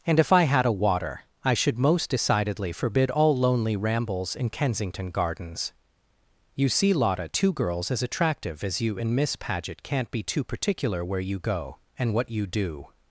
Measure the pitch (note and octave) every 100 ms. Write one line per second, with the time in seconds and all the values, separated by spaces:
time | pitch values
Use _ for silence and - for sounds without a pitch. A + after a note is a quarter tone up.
0 | - D#3 D3+ F#3 D#3 C3+ B2 G2 G2+ F2+
1 | D#2 C2 - _ C3 A#2+ - A#2 C#3 E3
2 | - B2 - G#2+ G#2 G2+ F#2+ E2+ A2+ A2
3 | C3 D3+ D#3 C3 B2+ B2 A2+ G#2 G#2+ A2+
4 | A2 F#2 F#2 - A#2+ - C#3 G#2+ G2 -
5 | F#2 F2+ E2+ E2 E2+ F#2+ - _ _ _
6 | _ _ _ _ _ - C3+ - G3 F3
7 | A2 F#2 E2 - G3 F3 F#2+ F2 F#2 A#2+
8 | B2 - E3 D3+ F2+ D2+ G2 F2+ A2+ G2
9 | A2+ A#2+ D3 - - F2+ E2+ E2+ - C#3
10 | A#2+ A#2 - - - - - F#3+ B2+ F2+
11 | F2 F#2+ F#2+ G2 G#2+ F#2 C#2 - _ -
12 | A#2+ G#2+ B2+ A2 G2 G#2+ F#2 D2 C#2 _
13 | _